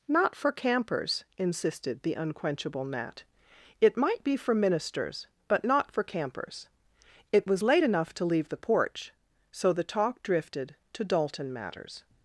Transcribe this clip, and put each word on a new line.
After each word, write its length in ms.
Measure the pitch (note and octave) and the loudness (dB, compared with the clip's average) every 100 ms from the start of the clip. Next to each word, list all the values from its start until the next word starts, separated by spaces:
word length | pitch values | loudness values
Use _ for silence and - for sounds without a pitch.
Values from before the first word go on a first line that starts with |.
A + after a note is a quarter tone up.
| - | 2
"Not 280 | D#4 F#4+ | 2 2
for 160 | - C#4+ | 0 -2
campers," 720 | C#4 B3+ B3 A#3 D#3 - - - - | 0 0 0 0 -2 -2 -6 -8 -4
insisted 680 | F3+ E3+ E3 - C#3 A#2+ | -2 0 -2 -2 -6 -4
the 120 | E3 | -4
unquenchable 720 | C#3+ D#3+ D3 D#3+ D3 D#3 C#3 | -4 -6 -4 -4 -4 -6 -6
Nat, 400 | C3+ C3 A#2 - - _ _ - - _ | -6 -6 -8 -12 -20 _ _ -20 -20 _
"It 160 | A3 A3 | 4 6
might 280 | D4 A#4 | 0 0
be 120 | C#4+ C#4 | -2 -2
for 180 | - | 0
ministers, 720 | A3 G3 E3 - - F2 - - _ _ | 2 4 2 -2 -6 -6 -8 -16 _ _
but 180 | G3+ | 0
not 280 | A3+ C#4 - | 2 0 0
for 100 | - | -4
campers." 680 | G3+ F3+ C#3 - - - - _ _ _ - - _ | -4 -4 -4 -6 -12 -12 -18 _ _ _ -20 -20 _
It 140 | G#3 G3 | 2 4
was 160 | F#3+ | 0
late 240 | G#3+ E4 | 4 4
enough 320 | D4 F#3 E3 - | 4 2 0 -2
to 100 | F3 | 0
leave 240 | E3 D3+ | 0 0
the 80 | F#3 | -6
porch, 560 | - G#3 A#2 - - _ _ _ _ | 0 2 2 -4 -16 _ _ _ _
so 200 | - F#3 | 0 2
the 120 | E3+ | 2
talk 380 | E3+ G#3+ A3 B3 | -2 0 0 -2
drifted 540 | - E3+ - C#3+ C3 - _ | 0 0 0 -8 -8 -12 _
to 120 | - | -8
Dalton 480 | F#3+ F3 D3 - C#3 | 0 0 0 -4 -8
matters. 520 | B2 F#2+ - - - _ _ | -6 -8 -10 -16 -18 _ _